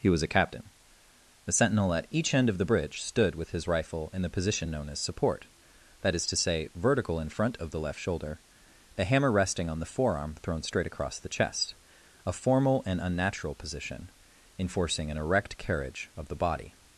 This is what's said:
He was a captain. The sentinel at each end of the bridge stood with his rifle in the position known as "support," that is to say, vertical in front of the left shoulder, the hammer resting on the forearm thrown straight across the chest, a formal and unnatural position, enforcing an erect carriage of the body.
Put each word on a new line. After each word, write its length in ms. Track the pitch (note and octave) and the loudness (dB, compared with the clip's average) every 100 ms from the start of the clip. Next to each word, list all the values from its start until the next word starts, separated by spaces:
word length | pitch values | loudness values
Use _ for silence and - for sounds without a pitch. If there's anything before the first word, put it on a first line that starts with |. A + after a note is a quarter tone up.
He 80 | G2+ | 6
was 140 | E2+ | 4
a 40 | D2+ | 4
captain. 440 | G2 F2+ - - - - - - - - - | 4 2 -2 -14 -20 -20 -20 -20 -20 -20 -14
The 60 | - | -2
sentinel 420 | - A2+ G#2+ G2 | 2 4 4 2
at 140 | E2 - | 2 0
each 240 | D#3 D#3+ | -2 2
end 160 | C#3 B2 | 4 4
of 80 | F#2 | 2
the 80 | |
bridge 380 | F#2+ G#2 D2+ - | 2 2 0 -8
stood 340 | - - G2 | -4 2 2
with 160 | D#2 E2 | 0 -6
his 160 | F2 E2 | -4 0
rifle 420 | E2 D#2 E2 D#2 | 0 0 -6 -6
in 80 | F#2+ | -4
the 80 | F2 | -2
position 420 | - F#2 - E2 | 0 0 0 -4
known 180 | D2+ D2 | -6 -6
as 120 | D2 | -6
"support," 460 | - - B2+ D2+ - - - - - - | -6 0 0 0 -8 -20 -20 -20 -20 -2
that 120 | G2+ | 0
is 100 | E2+ - | 0 -2
to 100 | F2+ | 0
say, 320 | - E2 D#2 | 0 0 -2
vertical 460 | F2 G#2+ C3+ G#2 E2 | 0 2 2 0 -2
in 100 | D#2 | -2
front 280 | - A2 A#2 | -2 -2 -2
of 140 | E2 | -6
the 100 | E2 | -4
left 180 | D2+ - | -4 -4
shoulder, 400 | - E2+ D2+ D#2 _ - - - - | -4 -4 -4 -10 _ -20 -20 -20 -12
the 80 | - | -4
hammer 260 | F#2 C3+ C#3 | 2 4 4
resting 400 | G#2 F#2+ - E2+ | 4 4 0 -2
on 120 | D#2+ | -2
the 40 | |
forearm 500 | E2 - B2+ D#2 D#2 | -4 0 0 0 -4
thrown 280 | D#2 - D#2+ | -6 -4 -4
straight 240 | - F#2+ D#2+ | -2 -2 -2
across 320 | - C2+ - | -4 -6 -6
the 80 | - | -10
chest, 480 | - - - - - - - - - | -2 0 0 -4 -6 -20 -20 -20 -8
a 60 | G2 | -6
formal 500 | - B2+ C3 C3+ C3+ | -2 2 4 4 2
and 160 | - F2+ | 0 -2
unnatural 540 | F2+ F2 F#2 - D#2 | 0 2 0 0 -6
position, 540 | C#2+ D#2 D2 - - F2+ - - - - - | -6 -8 -10 -8 -12 -14 -20 -20 -20 -20 -4
enforcing 540 | F#2 - E2+ - D2+ | -2 0 0 -2 -4
an 60 | D2+ | -2
erect 400 | D2+ G2 - - | 4 2 2 -8
carriage 540 | - D#2+ C2+ - - | -2 -2 -2 -10 -14
of 140 | - D#2 | -12 -10
the 60 | - | 0
body. 380 | F2 D#2+ - - - | 0 0 -6 -20 -20